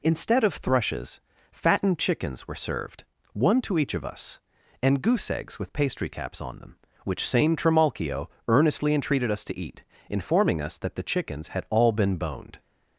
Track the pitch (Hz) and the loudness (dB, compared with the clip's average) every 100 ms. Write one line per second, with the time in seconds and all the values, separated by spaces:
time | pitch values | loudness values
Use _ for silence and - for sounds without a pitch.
0 | 160 160 - 247 214 - - 127 - 60 | 2 0 2 2 2 0 0 2 2 -6
1 | 62 - _ _ _ - 165 190 196 175 | -6 -12 _ _ _ 0 2 4 2 2
2 | - 170 78 64 - 76 - 65 50 - | 0 0 -2 -6 -8 -6 -4 -4 -6 -14
3 | _ _ _ - 143 254 - 170 147 85 | _ _ _ 0 2 2 2 0 0 -2
4 | - - - - _ _ _ _ 135 135 | -4 -8 -12 -14 _ _ _ _ 0 2
5 | 180 247 - 60 55 - 98 - 143 - | 0 0 -2 -4 -6 -8 -8 -2 -2 -2
6 | 82 - 65 - 65 53 50 - _ _ | -6 -4 -8 -8 -10 -10 -18 -20 _ _
7 | - 92 - 123 156 160 165 160 156 - | -4 0 2 4 4 4 4 4 2 0
8 | 76 69 73 _ - 117 156 - 151 147 | -4 -4 -6 _ 2 4 4 2 0 0
9 | - 139 120 104 - - 82 - _ _ | 0 0 0 -2 -4 -6 -6 -10 _ _
10 | _ 104 - 175 202 82 76 - 92 - | _ -4 0 2 2 0 -2 -4 -6 -6
11 | - 180 - 76 82 92 - 110 120 107 | -4 -4 -4 -8 -6 -8 -2 2 2 4
12 | 98 90 82 64 - - _ _ _ | 0 0 -4 -6 -12 -20 _ _ _